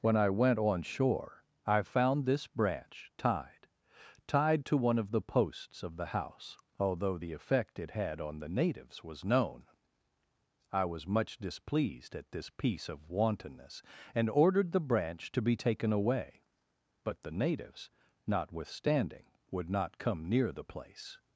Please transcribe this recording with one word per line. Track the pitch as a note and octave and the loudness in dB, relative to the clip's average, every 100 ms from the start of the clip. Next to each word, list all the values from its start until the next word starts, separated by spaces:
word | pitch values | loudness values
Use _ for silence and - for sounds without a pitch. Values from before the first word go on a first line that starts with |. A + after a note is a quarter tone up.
When | A2+ A2 | 6 6
I | G2+ | 4
went | G2 B2+ A2+ | 6 4 4
on | G#2+ F2+ | 2 2
shore | - - C3 F#2 - - _ _ - | -2 0 2 2 -4 -16 _ _ 2
I | G#2+ | 2
found | G2 C3 B2+ C#3+ | 4 2 4 2
this | B2+ C#3 - | 2 0 -2
branch | - G2+ D2+ - - - - | 0 0 0 -8 -20 -20 -2
tied | A#2+ F2 C2 - _ _ _ - - - | 0 0 -6 -18 _ _ _ -20 -20 -20
tied | - C#3+ D#3 D#3+ | 0 2 4 2
to | - C#3+ A#2+ | 2 2 4
one | A#2 | 2
of | G2+ | 0
the | A2+ | -2
posts | - C3 G2+ - - - | 2 2 2 -2 -16 -10
of | F2+ | -10
the | E2 E2+ | -6 -4
house, | G#2 C#2 - - - _ - | -4 -4 -10 -18 -18 _ -2
although | G2 F2 G2 F2 | 0 0 -2 -2
the | E2+ | -6
effect | D#2 - C3 - - | -10 -2 -2 0 -10
it | E2 | -8
had | A2 F#2 D#2 | -4 -4 -4
on | D2+ D#2 | -6 -6
the | D#2 | -4
natives | G2 F3 - B1+ - | 0 0 -2 -12 -16
was | E2 D#2 | -14 -8
known. | F#2+ B2+ F#2+ B1 - _ _ _ _ _ _ _ _ _ _ | 2 2 2 -6 -20 _ _ _ _ _ _ _ _ _ _
I | F#2+ | -2
was | F#2 E2 E2 | 0 -4 0
much | G#2+ G#2+ - | 0 0 -6
displeased | G2 - - D3+ B2 B1 - | -8 -8 -4 -2 -2 -4 -10
at | - - | -12 -8
this | F2 - | -8 -8
piece | - C3 F2 - | -4 -2 -2 -8
of | D2+ D2+ | -12 -6
wantonness | F2+ A2+ G#2 - B1+ B1+ - - - - | 0 0 0 -8 -14 -18 -20 -20 -20 -4
and | A#2 A2+ | 0 2
ordered | B2 E3+ F#3+ F3+ | 6 6 4 2
the | F3+ | -2
branch | D3 A2+ E2 E2+ - | 2 0 0 -6 -4
to | - | 0
be | A2+ | 2
taken | A#2 A#2+ A2+ A2 | 2 0 0 0
away; | G#2 G#2 C3 D#2 _ _ _ _ _ _ _ | 2 2 0 -4 _ _ _ _ _ _ _
but | - - | -8 -8
the | D#2+ | -8
natives | E2 C#3+ D3 - - - _ _ _ - | -2 -2 -2 -6 -16 -18 _ _ _ -2
notwithstanding | G2+ D#2 E2 D2+ - D3 D3 G2+ - - _ _ | 0 0 -6 -8 -4 0 2 0 -6 -20 _ _
would | F#2 E2+ | -6 -2
not | G2 E2+ - | -2 -2 -2
come | - D#2+ E2+ | -2 -2 0
near | A#2+ A2 | 0 0
the | D2 | -4
place. | - - - - - - _ | -12 -14 -14 -18 -18 -18 _